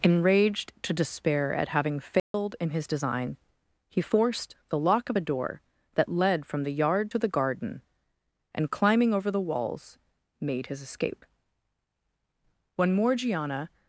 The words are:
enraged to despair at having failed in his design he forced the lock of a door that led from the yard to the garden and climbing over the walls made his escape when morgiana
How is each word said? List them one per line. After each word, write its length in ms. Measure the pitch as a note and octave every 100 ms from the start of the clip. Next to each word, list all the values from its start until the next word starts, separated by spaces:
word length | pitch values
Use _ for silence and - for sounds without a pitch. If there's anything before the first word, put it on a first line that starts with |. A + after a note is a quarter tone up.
enraged 680 | F3+ E3+ F3 G3 G#3 G#3 - _
to 120 | -
despair 600 | D#3+ D#3+ - D#3+ D3 C#3
at 160 | C#3 D#3+
having 300 | D3+ D3 D3
failed 560 | - F#3 _ G#3 G#3 -
in 120 | E3
his 160 | D#3
design 500 | D3 D3+ C#3 B2 B2+ C#3 _ _ _ _ _
he 120 | -
forced 540 | - G#3+ A#3 A3+ - - _
the 100 | D3+
lock 300 | D#3+ E3+ -
of 80 |
a 60 | G#3+
door 400 | D#3 C3+ - - _ _ _
that 160 | - -
led 340 | F3 F#3+ E3+
from 180 | D3 D3
the 100 | C#3+
yard 380 | C#3+ D3+ F#3+ G#3+
to 100 | A3+
the 100 | G#3+
garden 520 | D3 C3+ B2+ A#2+ C3 _ _ _ _ _ _ _
and 180 | - D#3
climbing 440 | - G3+ A3+ A#3+
over 160 | G3+ G3+
the 100 | G3
walls 580 | F3+ C3+ A2+ - - - _ _ _ _
made 260 | C#3+ B2+ C3
his 160 | C#3
escape 420 | C3+ - - - - _ _ _ _ _ _ _ _ _ _ _ _ _ _
when 180 | - F3+
morgiana 760 | F#3+ A3+ B3+ B3 F3 D3 C#3 D#3+ _